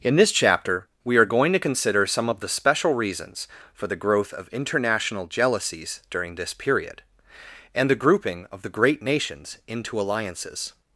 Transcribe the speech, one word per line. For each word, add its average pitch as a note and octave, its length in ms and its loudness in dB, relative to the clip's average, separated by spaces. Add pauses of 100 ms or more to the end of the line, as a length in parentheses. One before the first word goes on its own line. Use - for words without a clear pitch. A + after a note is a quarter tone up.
In B2 120 2
this G3+ 160 6
chapter F#2 560 2 (160)
we B2 120 0
are A2+ 100 8
going B2+ 280 2
to F#3 60 2
consider A2 480 0
some A#2 240 -2
of A#2 100 -2
the - 100 -10
special - 460 0
reasons G2+ 540 -6 (260)
for - 140 -8
the F#2+ 80 -2
growth G#2 360 0
of F#2+ 160 -12
international A#2 760 -2
jealousies G2 840 -2
during F2 280 -6
this F2 180 -8
period, - 480 -2 (720)
and C3+ 160 0
the C3+ 120 2
grouping G#2+ 480 2
of F#2+ 100 -16
the G#2+ 80 -10
great B2 320 2
nations A2 560 -4 (100)
into A2+ 320 -6
alliances. G2+ 760 -6 (200)